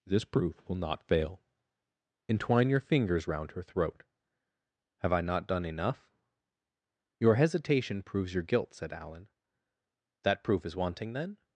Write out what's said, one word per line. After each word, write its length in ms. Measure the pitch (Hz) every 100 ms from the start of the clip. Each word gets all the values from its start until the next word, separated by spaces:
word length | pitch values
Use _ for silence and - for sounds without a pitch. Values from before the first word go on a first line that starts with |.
"This 200 | - 98
proof 420 | - - 85 - -
will 80 |
not 320 | 92 82 78 -
fail. 340 | 82 76 92 _ _ _ _ _ _ _ _ -
Entwine 400 | 110 - 120 127
your 100 | 135
fingers 480 | - 147 104 85 80
round 240 | 76 76
her 120 | -
throat." 400 | - - 80 - - _ _ _ _ _ _ _ _ _
"Have 140 | 90
I 100 | 87
not 260 | 87 87 -
done 180 | 92
enough?" 460 | 85 80 101 147 _ _ _ _ _ _ _ _ _ _ _ _
"Your 160 | 113
hesitation 680 | 110 160 170 - 139 - 101
proves 300 | - 101 92
your 100 | 90
guilt," 300 | 85 120 -
said 200 | - 80
Alan. 340 | 82 78 82 101 _ _ _ _ _ _ _ _ _
"That 200 | 98 101
proof 220 | - 95
is 100 | 85
wanting, 380 | 90 90 87 113
then?" 260 | 123 175 208 _